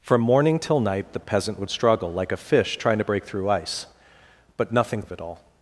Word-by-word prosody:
From 125 -1 +3
morning 140 +7 +4
till 155 -2 +1
night 100 -4 -2
the - - -5
peasant 100 0 -2
would 100 -1 -7
struggle, 110 -4 +2
like 95 +1 -4
a - - -2
fish - - +1
trying 110 -2 +1
to 105 - 0
break 100 -2 -2
through 100 -1 -5
ice, 80 -11 -2 0.7
but - - -3
nothing 120 -3 +1
of 95 -3 -14
it 90 - -13
all. 85 0 -12
105 Hz, 225 wpm, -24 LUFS, 95-115 Hz, 0.7 s, morning